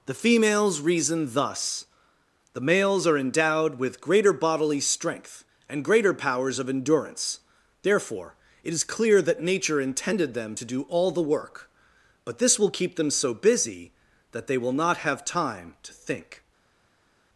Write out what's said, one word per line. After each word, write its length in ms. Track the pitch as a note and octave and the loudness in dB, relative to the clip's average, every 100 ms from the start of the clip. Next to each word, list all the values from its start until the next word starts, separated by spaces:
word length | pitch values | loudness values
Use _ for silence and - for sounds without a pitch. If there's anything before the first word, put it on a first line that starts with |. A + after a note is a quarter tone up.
| - | -10
The 60 | |
females 640 | C3 A3+ A#3 G#3+ G#3 G#3 D#3 | 0 4 6 6 4 0 0
reason 540 | D3+ F3 C#3+ E3 C#3+ | 0 0 0 -2 0
thus: 500 | B2+ A#2+ F#2+ - - - _ _ _ _ _ _ | -2 -2 -4 -6 -8 -12 _ _ _ _ _ _
The 80 | - | -6
males 440 | C3 F#3 G3 G3 | 2 2 4 2
are 140 | E3 D3 | 2 2
endowed 580 | C3 D#3 D#3+ D#3 D#3+ B2+ | 2 2 2 2 0 -2
with 240 | B2+ - | -6 -4
greater 320 | C#3+ G3 G3+ | 2 4 4
bodily 460 | D#3+ D#3+ D#3+ D#3 C#3+ | 2 0 0 0 0
strength, 640 | - - E3 - - - _ _ - | -2 -2 -4 -8 -14 -20 _ _ -10
and 160 | D3 | -8
greater 260 | C#3 A3 G3 | 2 4 4
powers 460 | - C#3 B2+ C3+ B2 | 0 -2 -2 -2 -4
of 100 | B2+ | -4
endurance; 760 | C3+ B2+ D#3 G#2 - - - _ _ _ _ | -4 2 2 2 -8 -8 -8 _ _ _ _
therefore, 520 | F#3 G#3 - G#2 E2 _ _ _ | 0 0 -2 -10 -12 _ _ _
it 100 | - | -8
is 100 | E3 | -6
clear 380 | - - A3+ G3+ | -6 0 4 4
that 220 | D#3+ D#3+ | 4 -2
nature 360 | E3 F#3+ - D3+ | -2 -2 0 -2
intended 540 | C3+ C3 - F#3+ D3+ | -2 -4 -4 -2 -2
them 220 | A#2+ A2 | -4 -8
to 100 | G#2+ | -10
do 200 | A#2 B2+ | -8 -8
all 280 | C#3 E3+ F#3 | -2 0 0
the 100 | E3 | 0
work. 480 | D3+ C#3+ - - - _ _ _ _ _ | 0 -2 -2 -20 -20 _ _ _ _ _
But 140 | - A#2+ | -14 0
this 200 | B3 - | 2 4
will 140 | G3+ | 2
keep 240 | - F3 | 0 -4
them 160 | - D3+ | -2 -2
so 220 | - C3+ | 0 -2
busy, 600 | A2 G#3 A#3+ A#2 F2+ E2+ _ _ _ _ | 2 2 2 -2 -8 -18 _ _ _ _
that 160 | A#2 A2+ | -12 -2
they 100 | C3 | -2
will 140 | A#2+ | 0
not 280 | C3+ E3+ E3+ | 0 0 0
have 260 | D#3 C3+ | -2 -2
time 500 | - F3+ D3 G2+ E2+ - | -4 -2 -2 -6 -14 -20
to 80 | - | -20
think. 540 | - - A#2 - - _ _ _ _ _ _ _ _ _ | -16 -8 -8 -10 -20 _ _ _ _ _ _ _ _ _